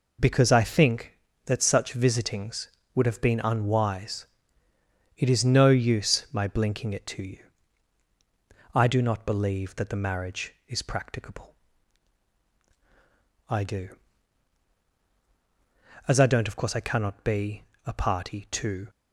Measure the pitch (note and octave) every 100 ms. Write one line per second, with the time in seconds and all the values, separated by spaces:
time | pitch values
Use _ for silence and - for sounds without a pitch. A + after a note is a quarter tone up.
0 | _ - C3+ - B2 A#2+ A2 - C#3+ A#2
1 | - _ _ _ - B2+ - C3 - B2
2 | B2+ A#2+ - G#2 A2+ - - _ _ -
3 | A#2+ A2 B2 A2+ A2 A2+ G#2 A2 G#2+ F#2
4 | F#2+ - - _ _ _ _ _ _ _
5 | _ _ B2+ B2 B2 C3 C3+ C3+ A#2 A2
6 | - - - - G2+ A2 G#2+ G#2 A2 G2
7 | - - F#2+ - _ _ _ _ _ _
8 | _ _ _ _ _ _ - C3 A#2+ B2+
9 | A#2+ G#2+ - G#2 G2+ G2 F#2+ - G#2+ G#2
10 | G2 F#2 F#2 - - _ _ A#2+ - -
11 | - - - - - _ _ _ _ _
12 | _ _ _ _ _ _ _ _ _ _
13 | _ _ _ _ _ A2+ G2 G2+ F#2 -
14 | _ _ _ _ _ _ _ _ _ _
15 | _ _ _ _ _ _ _ _ _ -
16 | - C3+ C3 B2 G#2 - A2+ A#2 - A#2+
17 | G#2 - - G#2 G#2 G#2 - _ - -
18 | A2+ F2+ - G#2 - - A2 F#2+ G#2 _
19 | _